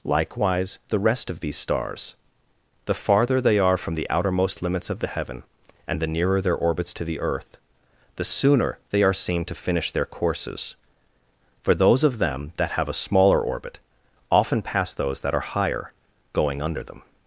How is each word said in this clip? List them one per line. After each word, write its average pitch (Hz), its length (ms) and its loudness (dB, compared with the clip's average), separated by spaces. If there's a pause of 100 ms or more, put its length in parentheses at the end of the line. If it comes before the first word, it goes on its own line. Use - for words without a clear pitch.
Likewise 92 760 -2 (120)
the 104 80 0
rest 110 300 0
of 90 120 -8
these 76 160 -4
stars: - 580 -4 (680)
the 98 100 -2
farther 123 460 2
they 110 180 4
are 92 180 4
from 82 200 -4
the 78 120 -4
outermost 92 540 0
limits 90 260 -2
of 95 120 -6
the - 80 -2
heaven, 64 340 -8 (460)
and 80 100 -4
the 80 80 -2
nearer 90 340 2
their 92 140 0
orbits 85 380 0
to 82 120 -6
the 80 140 -4
earth, 73 380 -4 (580)
the 87 80 -6
sooner 131 560 2 (140)
they 101 100 4
are 95 100 4
seen 85 320 -2
to - 120 -8
finish 87 340 -2
their 73 140 -2
courses; - 720 -4 (840)
for 95 140 4
those 107 300 6
of 127 140 2
them 73 400 -4
that 82 140 0
have 76 160 -2
a - 120 -4
smaller 95 400 4
orbit 60 400 -6 (500)
often 104 320 4
pass - 320 -2
those 69 260 -2
that 73 140 -2
are - 160 -2
higher, 82 420 -2 (400)
going 73 300 0
under 73 220 -4
them. - 180 -16 (240)